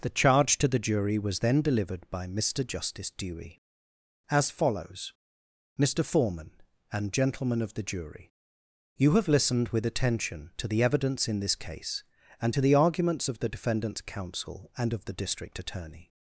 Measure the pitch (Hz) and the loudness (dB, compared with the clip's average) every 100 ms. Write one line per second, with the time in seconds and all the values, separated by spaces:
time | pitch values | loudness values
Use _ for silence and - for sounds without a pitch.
0 | 120 - 143 135 143 - 139 123 107 107 | -4 2 6 6 4 2 2 2 0 0
1 | 101 107 101 90 117 139 151 120 92 90 | 2 0 0 0 2 2 2 0 -2 -8
2 | - 90 90 98 - - 131 87 - - | -8 -8 -6 0 0 0 -4 -2 -4 -2
3 | 95 - 92 82 - - _ _ _ _ | -8 -6 -8 -8 -14 -18 _ _ _ _
4 | _ _ _ 143 139 - 151 98 82 95 | _ _ _ 2 2 2 0 0 -8 -10
5 | - _ _ _ _ _ _ - 139 - | -12 _ _ _ _ _ _ 0 2 2
6 | - 165 113 82 80 _ - _ _ 107 | 0 2 0 -2 -12 _ -20 _ _ -4
7 | 101 131 135 - 127 117 110 - 98 92 | -2 0 0 -2 -2 -2 -4 -6 -6 -8
8 | 76 - - _ _ _ _ _ _ - | -8 -14 -20 _ _ _ _ _ _ 2
9 | 139 190 180 143 - 123 120 117 113 - | 4 4 4 4 4 2 0 0 0 0
10 | 123 113 - 78 78 - 101 107 120 135 | 2 0 -4 -8 -12 -8 -2 2 2 2
11 | 135 135 - 104 98 - - 80 - - | 0 0 0 0 0 -2 -2 -8 -8 -8
12 | - _ _ - 117 127 135 143 165 165 | -10 _ _ -4 -2 2 4 6 4 2
13 | 170 165 - 120 113 - - 110 107 104 | -2 0 -2 -2 -6 -4 -2 0 -2 -6
14 | - 104 90 - - 87 - - 120 110 | -10 -10 -8 -8 -8 -12 -14 -4 -2 -2
15 | - - 92 - - - - 95 80 82 | -6 -6 -4 -4 -4 -12 -10 -10 -12 -16
16 | - _ | -20 _